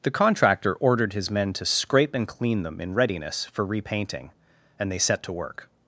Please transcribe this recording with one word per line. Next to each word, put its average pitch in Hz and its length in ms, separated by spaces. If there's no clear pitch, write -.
The 143 80
contractor 120 600
ordered 120 400
his 98 160
men 101 240
to 92 120
scrape 143 500
and 113 120
clean 113 360
them 80 180
in 92 140
readiness 92 500
for - 180
repainting, 98 680
and 98 140
they 90 60
set - 260
to 95 80
work. 85 360